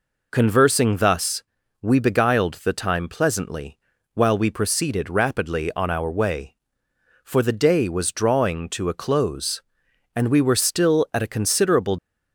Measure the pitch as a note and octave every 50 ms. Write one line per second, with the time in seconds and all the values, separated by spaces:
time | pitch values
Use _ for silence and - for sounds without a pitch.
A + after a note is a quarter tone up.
0 | _ _ _ _ _ _ - B2+ A#2 A2 G2 B2+ C3+ C#3+ - - B2+ A2 G#2 F2
1 | G#2+ G2+ F#2 E2+ - - - - _ _ _ _ _ _ _ _ - G#2+ B2+ C3+
2 | A2+ A#2+ G2 A#2+ A2+ A#2+ B2 A2+ F#2+ E2+ D2+ - - G2+ - - - G2 F2 F2
3 | F2 E2+ - - D#3 D#3+ - G2 F2+ - - D#2 C#2+ C#2+ - _ _ _ _ _
4 | _ _ _ G#2+ A#2 A2+ A2 G2 A2 G#2+ - - G#2+ - - - E3+ D3+ A2+ F#2+
5 | D#2+ D#2+ F2 G2+ A2+ C3+ - - F2 D#2+ E2 D#2+ D#2 E2 - - F#2+ F2 E2+ E2
6 | E2 E2 E2 G2 A2 G2+ E2 C#2+ C2+ - _ _ _ _ _ _ _ _ _ _
7 | _ _ _ _ _ - - C3+ A#2 A#2+ A#2 G#2+ D3 D3+ F3+ E3 A#2+ F2+ E2 F2+
8 | F2 - - - G#2+ A2+ B2+ C3+ B2+ G2 E2+ E2 E2+ - - - F#2+ F2 E2+ -
9 | - - C#3 D3 C3 F2 C#2+ C#2 - - - - _ _ _ _ _ _ _ _
10 | _ _ _ A#2 B2 A#2 C#3 D3 C3+ B2+ B2+ - - - - - F3 E3 D#3 D#3
11 | D3 _ - A#2 A2 - - A#2 G#2 - - - G3 F#3 F3 B2+ F2+ G2+ G2 F2+
12 | _ _ _ _ _ _